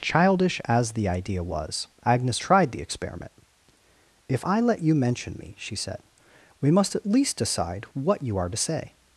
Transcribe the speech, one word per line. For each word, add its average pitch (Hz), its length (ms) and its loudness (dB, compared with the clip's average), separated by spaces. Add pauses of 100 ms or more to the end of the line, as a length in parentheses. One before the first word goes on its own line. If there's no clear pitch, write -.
Childish 185 640 2
as 117 280 2
the 110 140 -2
idea 90 360 -2
was, 80 440 -6 (160)
Agnes 123 360 2
tried 180 340 4
the - 100 -8
experiment. - 500 -10 (960)
'If 127 180 -2
I 202 140 2
let 233 200 2
you 160 140 4
mention 123 460 0
me,' - 180 -16
she - 160 -10
said, - 280 -8 (580)
'we 139 100 4
must 196 240 4
at - 120 -2
least 254 320 2
decide 92 560 -2
what 147 280 0
you 110 160 -2
are 90 100 0
to 98 80 -6
say.' - 380 -4 (240)